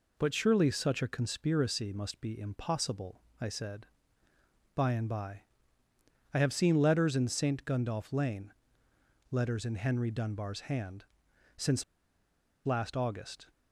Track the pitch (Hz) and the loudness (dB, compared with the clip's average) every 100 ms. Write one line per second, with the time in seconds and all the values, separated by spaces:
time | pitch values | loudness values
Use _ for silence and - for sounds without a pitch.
0 | _ _ 151 - 220 214 151 - - 127 | _ _ -2 2 4 6 6 4 0 0
1 | 123 - 117 - 151 160 123 - 104 101 | -2 -2 -4 -2 0 2 0 -2 -4 -6
2 | 101 - 113 110 104 101 - 160 - 101 | -8 -6 -8 -6 -8 -8 -4 -2 -2 -6
3 | 92 - _ _ 110 - 107 101 - _ | -10 -14 _ _ -6 -6 -8 -10 -16 _
4 | _ _ _ _ _ _ _ - 135 117 | _ _ _ _ _ _ _ 0 0 2
5 | 113 110 98 98 _ _ _ _ _ _ | -2 -4 -6 -12 _ _ _ _ _ _
6 | _ _ _ 139 139 - 175 160 147 160 | _ _ _ 0 2 4 4 6 6 6
7 | 165 135 123 - 147 139 - 131 120 110 | 4 4 2 2 0 0 0 0 0 -2
8 | - 135 139 101 101 _ _ _ _ _ | -2 -2 -2 -4 -10 _ _ _ _ _
9 | _ _ _ 127 120 113 117 110 123 123 | _ _ _ -2 0 -2 -2 -2 0 0
10 | 117 113 110 104 101 101 - 139 95 98 | 0 -2 -4 -4 -6 -8 -4 -4 -4 -10
11 | - _ _ _ _ - - 127 - _ | -18 _ _ _ _ -4 0 0 -2 _
12 | _ _ _ _ _ _ 135 120 110 131 | _ _ _ _ _ _ -2 -2 -2 -2
13 | 120 101 - - - _ _ | -2 -4 -12 -16 -20 _ _